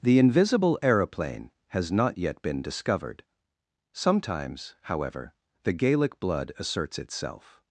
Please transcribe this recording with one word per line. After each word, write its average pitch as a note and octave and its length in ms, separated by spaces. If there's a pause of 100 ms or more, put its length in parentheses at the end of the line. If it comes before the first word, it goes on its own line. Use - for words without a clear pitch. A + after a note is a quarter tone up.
The B2 140
invisible E3+ 640
aeroplane E2 680 (160)
has F2 240
not A2+ 260
yet E2 240
been C#2 220
discovered. D2 580 (720)
Sometimes, D#2 800 (100)
however, C2+ 500 (300)
the G2+ 100
Gaelic C#3 460
blood D2+ 380
asserts - 400
itself. - 640 (120)